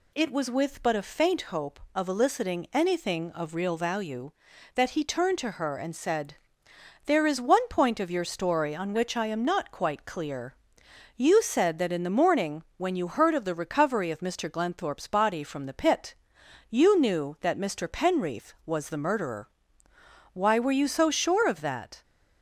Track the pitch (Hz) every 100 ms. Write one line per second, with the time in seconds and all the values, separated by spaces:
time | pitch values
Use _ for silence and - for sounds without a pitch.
0 | _ - 311 254 254 254 277 - 240 214
1 | - - 330 370 - 170 143 - - -
2 | 180 196 269 - 190 175 170 269 349 339
3 | - 165 170 - 165 165 180 165 175 196
4 | 180 123 135 _ _ - - - 254 311
5 | 294 - 370 370 240 - 156 139 165 156
6 | 185 160 147 - _ _ _ - - _
7 | - 302 302 262 247 381 494 - 262 220
8 | 180 175 175 - 180 165 147 151 196 214
9 | 233 240 220 220 254 392 - - 170 143
10 | - - 151 131 120 _ _ _ _ -
11 | - - 269 427 440 262 180 160 180 175
12 | 180 208 359 311 160 151 - _ 185 185
13 | 175 - 311 285 190 170 170 - 294 240
14 | 170 156 180 - 165 165 175 175 156 143
15 | - 208 214 175 147 147 135 - 320 -
16 | - - _ _ - - _ 226 359 403
17 | 247 170 143 151 175 156 196 - 170 -
18 | 330 349 170 113 - - - 160 - 151
19 | 151 214 151 107 104 _ _ _ _ _
20 | - - _ 185 202 226 254 269 285 -
21 | 320 - - 381 427 160 147 127 101 -
22 | _ _ _ _